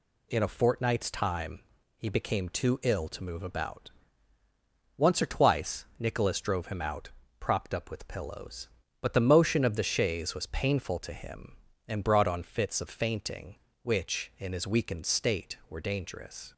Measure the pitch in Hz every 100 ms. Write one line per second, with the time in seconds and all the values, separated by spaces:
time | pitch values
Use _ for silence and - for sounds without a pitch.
0 | _ _ _ 113 101 - 120 - 123 123
1 | - - 101 87 80 80 _ _ _ _
2 | 113 107 - 107 90 - 127 131 123 98
3 | 80 - 92 85 92 85 76 - - -
4 | _ _ _ _ _ _ _ _ _ -
5 | 156 180 160 - 135 76 - - - -
6 | 113 - 101 85 - 95 85 92 78 73
7 | - - _ _ - 98 - 87 - -
8 | - 95 73 - - - - - _ _
9 | 127 127 120 151 165 160 127 104 98 -
10 | 98 85 78 - - - 135 143 - 87
11 | - 78 - - - - _ _ - 107
12 | 98 104 101 87 82 - 104 - - -
13 | 113 110 - - 90 - _ _ 120 104
14 | 85 - - _ 95 90 95 117 - 85
15 | 82 - 123 98 - - - 80 101 101
16 | 87 - - - -